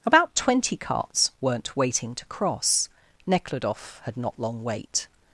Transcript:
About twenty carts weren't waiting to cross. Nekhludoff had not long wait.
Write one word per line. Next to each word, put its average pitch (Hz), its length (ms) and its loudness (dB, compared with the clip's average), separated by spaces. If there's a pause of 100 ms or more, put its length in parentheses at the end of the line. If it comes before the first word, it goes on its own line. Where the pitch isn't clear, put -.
About 330 320 6
twenty 254 400 2
carts - 540 -2 (120)
weren't 123 360 -2
waiting 123 380 -2
to - 100 -12
cross. - 640 -2 (400)
Nekhludoff 135 760 -2
had 113 100 -6
not 120 220 -4
long 113 260 -6
wait. - 440 -4 (260)